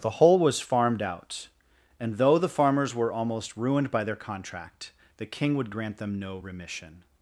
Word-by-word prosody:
The 110 0 -4
whole 175 +4 +8
was 150 -7 +3
farmed 120 -3 +1
out; 90 -4 -8 0.5
and 115 -3 -5
though 140 +6 +6
the 185 +1 0
farmers 140 -4 +2
were 115 -1 -1
almost 115 -1 -5
ruined 135 +4 0
by 115 -2 0
their 105 0 -4
contract, 95 -4 -12 0.2
the - - -10
King 145 0 -1
would 130 -5 -3
grant 110 0 -8
them 100 -2 -6
no 95 -1 -9
remission. 90 -2 -12
115 Hz, 185 wpm, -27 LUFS, 100-135 Hz, 0.5 s, whole